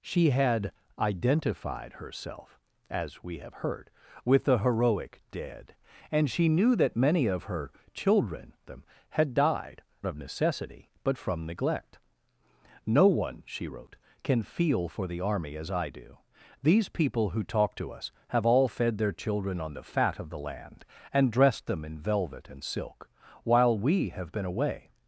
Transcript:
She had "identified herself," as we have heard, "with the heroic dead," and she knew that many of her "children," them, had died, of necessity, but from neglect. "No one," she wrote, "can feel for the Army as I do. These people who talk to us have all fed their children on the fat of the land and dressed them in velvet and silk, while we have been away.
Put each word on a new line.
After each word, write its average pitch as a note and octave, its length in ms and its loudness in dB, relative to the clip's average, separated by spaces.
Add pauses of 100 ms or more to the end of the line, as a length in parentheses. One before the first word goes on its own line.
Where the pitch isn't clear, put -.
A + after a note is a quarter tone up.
She E3+ 300 2
had A#2+ 400 2 (260)
"identified G#2 960 0
herself," - 640 -12 (300)
as E2+ 340 -6
we F2 160 -6
have - 160 -14
heard, - 360 -6 (340)
"with C3 200 4
the C3 120 4
heroic A2+ 720 0
dead," C2+ 460 -10 (340)
and D3+ 200 2
she E3+ 200 2
knew G3 280 4
that D3 200 2
many C#3 300 2
of F#2 180 0
her D#2+ 260 -6 (240)
"children," B2+ 600 0 (120)
them, - 180 -14 (260)
had D3 260 0
died, C#3 480 0 (220)
of E2+ 120 -2
necessity, - 720 -4 (160)
but C3+ 120 0
from E2 280 -4
neglect. B2 540 -4 (840)
"No C#3 220 6
one," F#2 380 2
she - 240 -8
wrote, A#1+ 260 -12 (280)
"can A#2+ 200 2
feel G#2+ 460 0
for F#2+ 180 -4
the E2+ 140 -4
Army F2+ 340 -2
as D#2+ 160 -6
I F2 180 -2
do. A#1+ 280 -16 (440)
These F#3+ 280 4
people A#2 400 0
who G2 160 -2
talk G#2+ 320 0
to - 160 -6
us - 180 -12 (180)
have A2+ 160 0
all B2+ 220 4
fed A#2 300 -2
their G#2 160 0
children G2 480 -2
on D#2 140 -6
the C2 80 -12
fat A#2 360 -2
of E2 100 -8
the D#2 100 -8
land C#2+ 440 -10 (300)
and C#3 180 4
dressed C3 360 4
them D#2+ 180 -4
in D#2 160 -8
velvet F2+ 480 -4
and D2+ 160 -14
silk, - 440 -10 (360)
while A#2+ 340 4
we C3 300 0
have F2 240 -8
been G2 140 -2
away. G2 420 -4 (180)